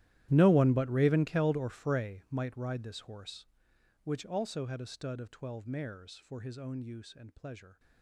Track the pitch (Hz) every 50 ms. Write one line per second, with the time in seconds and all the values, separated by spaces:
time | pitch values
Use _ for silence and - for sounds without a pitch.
0 | _ _ _ _ _ - 139 147 180 196 175 143 135 131 127 127 135 123 123 131
1 | 143 147 151 156 156 - - 165 156 156 147 147 131 117 - - - 147 143 131
2 | 113 104 98 95 - _ 135 131 127 127 120 123 123 123 127 123 113 113 104 -
3 | - - 107 101 95 - - - - _ _ _ _ _ _ _ _ _ _ _
4 | _ 151 151 143 - - 175 190 226 - - 151 135 123 131 123 127 - - -
5 | - 135 127 123 120 110 - _ - 127 117 117 101 117 131 147 151 117 101 92
6 | 92 92 - - _ _ 135 123 110 131 117 135 135 131 131 131 120 117 117 113
7 | 110 - - - 117 107 _ - - 139 123 98 98 92 95 _ _ _ _ _